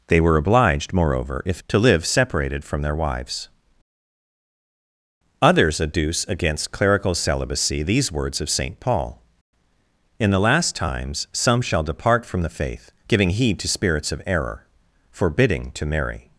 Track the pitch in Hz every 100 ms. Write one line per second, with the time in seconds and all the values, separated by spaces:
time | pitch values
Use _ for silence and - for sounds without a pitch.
0 | _ 85 82 78 80 120 113 73 - 95
1 | 80 64 67 65 - 90 - 107 123 85
2 | - - 127 80 67 71 - 76 73 73
3 | 78 62 - - - _ _ _ _ _
4 | _ _ _ _ _ _ _ _ _ _
5 | _ _ _ _ 139 180 85 76 80 85
6 | 76 82 - 98 85 76 - - 98 101
7 | 101 87 - 69 65 71 - 71 76 123
8 | 135 73 69 - 73 - 64 - 127 104
9 | 60 - _ _ _ _ _ _ _ _
10 | _ _ 104 98 107 151 175 - 78 64
11 | 65 73 - - 127 120 - 87 78 78
12 | 117 117 - 92 80 - 71 57 - _
13 | - 107 92 104 127 87 - - 101 76
14 | - 71 - 87 60 55 _ _ _ _
15 | _ - 92 73 127 71 64 - 76 78
16 | 64 57 _